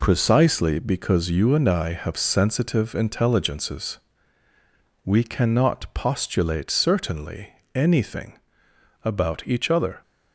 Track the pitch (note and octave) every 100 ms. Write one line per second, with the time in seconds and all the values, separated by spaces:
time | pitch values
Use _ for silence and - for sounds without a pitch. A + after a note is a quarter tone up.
0 | - F2 - A#2+ E3 - E2 D2+ G2+ F#2
1 | - F2+ E2+ F2 A2+ D3+ B2 F2 D#2+ E2+
2 | - - - - G#2 - A#2+ A2+ A2 -
3 | A2 - A#2 A2+ E2 D2 - D2 - -
4 | _ _ _ _ _ _ _ _ _ _
5 | - G#2 A#2+ - A#2 A#2 C3 - - -
6 | B2+ C3+ - - E2 D#2+ - - - F#3+
7 | - D#2+ D#2 - G2+ _ _ B2+ D#3+ E3
8 | - - - - _ _ _ _ _ _
9 | A2+ G2+ E2 D#2+ - B2 - E3 F#2 -
10 | _ _ _